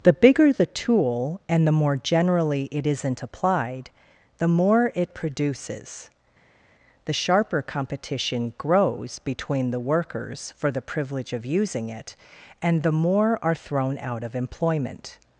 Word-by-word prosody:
The 180 -1 +9
bigger 270 - +8
the 190 -9 +3
tool 155 - 0
and 165 -1 +3
the - - +4
more 150 -2 +3
generally 165 -1 +1
it 150 +1 -3
isn't 135 -3 -2
applied, 130 -2 -2 0.5
the 165 - +1
more 205 +8 +4
it 175 0 -2
produces, 145 -3 -6 1.0
the 155 - -3
sharper 180 0 +2
competition 135 -4 -4
grows 175 -6 +1
between 135 -1 -3
the 125 0 -3
workers 155 +7 -4
for 145 - 0
the 135 0 -4
privilege 135 -4 -6
of 120 -1 -5
using 145 - -2
it 110 0 -12 0.5
and 170 -2 +2
the 165 - +2
more 195 +8 +2
are 165 0 +2
thrown 140 -3 -3
out 120 -2 -6
of 120 +1 -8
employment. 140 +2 -3
150 Hz, 140 wpm, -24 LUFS, 130-175 Hz, 1.0 s, The